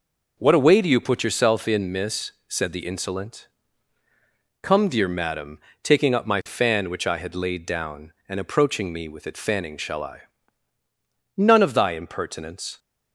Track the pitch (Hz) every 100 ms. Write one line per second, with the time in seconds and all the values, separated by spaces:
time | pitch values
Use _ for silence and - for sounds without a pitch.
0 | _ _ _ _ 123 165 135 202 185 123
1 | - 123 113 - 117 110 - 107 92 95
2 | 104 - - _ _ - 92 90 87 90
3 | - 95 104 - _ _ _ _ _ _
4 | _ _ _ _ _ _ - 196 208 120
5 | 95 90 82 78 73 78 _ _ - 147
6 | 139 123 113 98 - - 120 107 92 87
7 | 95 82 87 90 92 90 82 85 78 73
8 | 78 _ - 98 92 - 143 - 95 82
9 | 80 76 78 - - 101 82 76 - 78
10 | 69 - - _ _ _ _ _ _ _
11 | _ _ _ - 208 220 180 120 98 82
12 | 87 - 85 - 80 92 - - _ _
13 | _